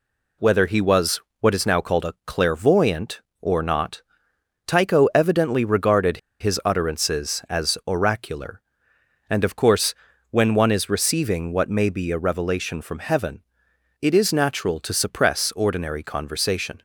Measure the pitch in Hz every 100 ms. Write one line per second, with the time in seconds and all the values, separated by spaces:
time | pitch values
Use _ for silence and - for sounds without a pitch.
0 | _ _ _ _ 110 101 92 107 98 95
1 | 82 - _ _ 110 98 107 87 - 87
2 | 82 - - - 87 80 113 196 135 80
3 | - - _ _ - 87 82 78 82 -
4 | _ _ _ _ _ _ - 170 185 160
5 | 139 139 160 170 160 127 110 104 107 104
6 | 90 85 _ _ 107 87 101 90 82 76
7 | - 76 73 - - 87 78 - - 90
8 | 101 110 - 76 65 - _ _ _ _
9 | _ _ _ 110 95 - 120 101 - -
10 | _ _ _ 113 110 107 110 104 - 101
11 | - 165 131 87 85 87 - 104 104 95
12 | 87 85 90 87 87 92 - 82 - 78
13 | - 156 87 76 _ _ _ _ _ _
14 | 151 180 214 151 143 - 98 80 - -
15 | 101 - 110 71 - - 104 90 80 76
16 | - 76 76 76 - 92 - -